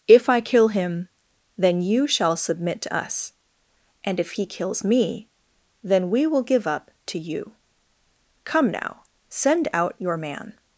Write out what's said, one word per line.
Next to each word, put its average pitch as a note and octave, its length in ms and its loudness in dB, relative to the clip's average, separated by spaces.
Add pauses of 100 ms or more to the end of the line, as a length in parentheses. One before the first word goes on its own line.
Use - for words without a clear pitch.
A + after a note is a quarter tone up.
If B3+ 220 8
I A#3+ 120 2
kill A3+ 280 4
him; F3+ 400 -4 (480)
then F3+ 240 2
you A3+ 260 2
shall E3 280 0
submit E3+ 460 -4
to - 140 -8
us; - 380 -6 (720)
and F#3 160 -4
if E3+ 140 -6
he G3+ 160 -6
kills - 380 -6
me, G3 440 0 (540)
then F#3 280 0
we C4+ 160 2
will D4 160 0
give A#3 240 0
up D3+ 240 -4 (160)
to - 120 -8
you. E3 340 -8 (920)
Come, D4 260 2
now, - 320 -8 (260)
send D#4 440 0
out F3 260 -2
your F3 180 -2
man!" - 420 -10 (180)